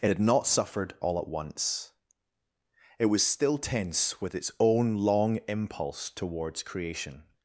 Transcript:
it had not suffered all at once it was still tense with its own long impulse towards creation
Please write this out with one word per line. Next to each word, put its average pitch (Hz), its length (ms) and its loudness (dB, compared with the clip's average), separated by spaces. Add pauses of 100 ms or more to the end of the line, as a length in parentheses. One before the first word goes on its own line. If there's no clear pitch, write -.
it 104 100 4
had 98 120 2
not 113 280 4
suffered - 540 -2
all 87 200 0
at - 80 -6
once - 680 -6 (1040)
it 113 80 4
was 104 200 4
still 147 320 2
tense 101 640 -2
with 92 120 -4
its - 260 -6
own 113 360 4
long 104 420 4 (100)
impulse 104 640 -6
towards 82 540 -6
creation 82 640 -8 (180)